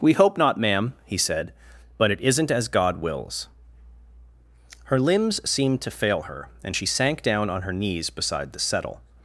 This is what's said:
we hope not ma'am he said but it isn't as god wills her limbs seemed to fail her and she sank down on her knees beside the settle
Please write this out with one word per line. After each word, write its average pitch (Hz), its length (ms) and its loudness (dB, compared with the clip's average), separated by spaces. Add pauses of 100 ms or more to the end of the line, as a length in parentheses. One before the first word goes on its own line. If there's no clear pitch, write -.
we 156 120 6
hope 196 260 6
not 147 220 2
ma'am 107 360 2 (100)
he 98 120 -6
said 80 360 -4 (440)
but 107 140 4
it 98 100 -2
isn't 139 300 2
as 120 180 0
god 90 320 2
wills 69 480 -6 (1400)
her 131 140 0
limbs 202 460 2
seemed 135 380 0
to 110 80 -6
fail 98 320 0
her 71 260 -12 (140)
and 98 120 -6
she - 120 -4
sank 139 360 0
down 107 280 2
on 92 120 -4
her 92 100 -4
knees 92 380 -4
beside 71 420 -6
the - 80 -14
settle - 400 -4 (240)